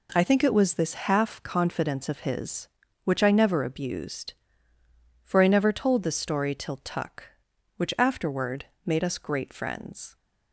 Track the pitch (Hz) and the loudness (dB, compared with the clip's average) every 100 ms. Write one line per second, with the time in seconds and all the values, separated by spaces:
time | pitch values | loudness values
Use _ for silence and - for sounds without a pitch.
0 | _ 175 180 269 285 208 196 - 160 - | _ 0 4 4 4 4 2 0 -4 -4
1 | - 202 220 - - 175 175 - 156 135 | 0 2 0 -6 -4 0 0 0 -2 -2
2 | - 147 139 123 120 - - _ _ _ | -6 -6 -4 -4 -6 -10 -14 _ _ _
3 | - 180 202 208 220 170 131 135 135 87 | -2 2 4 6 4 2 -2 -6 -6 -6
4 | 71 - - _ _ _ _ _ _ _ | -8 -12 -14 _ _ _ _ _ _ _
5 | _ _ _ 196 190 202 214 208 262 247 | _ _ _ 4 6 6 4 0 0 2
6 | 165 - - 147 143 139 - 135 - - | 0 -4 -4 -2 -2 -4 -8 -10 -8 -8
7 | - - - _ _ _ _ _ 170 - | -8 -12 -20 _ _ _ _ _ -4 0
8 | 254 254 156 135 127 135 - _ - 160 | 0 0 -6 -4 -6 -6 -12 _ -2 -2
9 | 175 - - 143 - - 117 58 - - | -2 -6 -4 -4 -4 -8 -8 -8 -12 -14
10 | - _ _ _ _ | -18 _ _ _ _